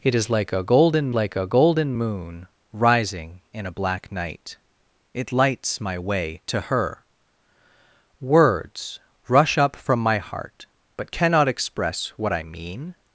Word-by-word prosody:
It 135 -2 +2
is 115 0 0
like 105 -5 0
a 95 0 -2
golden 150 - +4
like 105 -5 -1
a 95 0 -2
golden 150 - +3
moon 90 -7 -6 0.3
rising 105 -7 +1
in 105 -3 -9
a 95 - -7
black 95 +3 -5
night. 85 -4 -9 0.6
It 125 +1 -7
lights 130 0 +1
my 95 -4 -5
way 90 -3 -4
to - - -2
her. - - -3 1.2
Words 140 - +2 0.3
rush 145 +4 +5
up 140 -1 +2
from 130 -3 0
my 110 -2 +2
heart, 90 - -12 0.3
but - - -9
cannot 165 -5 +3
express 125 - -3
what - - -3
I 85 -1 -2
mean!" 85 - -12
110 Hz, 145 wpm, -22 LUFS, 95-130 Hz, 1.2 s, rush